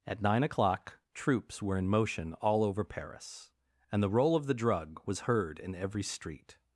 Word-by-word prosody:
At - - -6
nine 105 +4 +4
o'clock 150 0 +1
troops - - -1
were 100 -2 -1
in 95 0 -1
motion 105 -6 +1
all 110 +3 +3
over 105 0 0
Paris, 85 - -12 0.4
and 105 -1 +2
the 100 - +3
roll 125 +10 +5
of 150 -4 0
the 140 - +2
drug 105 -10 -1
was 100 -3 -3
heard 105 -11 0
in 95 +1 -8
every 100 +3 -4
street. - - -8
105 Hz, 185 wpm, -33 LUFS, 95-115 Hz, 0.4 s, roll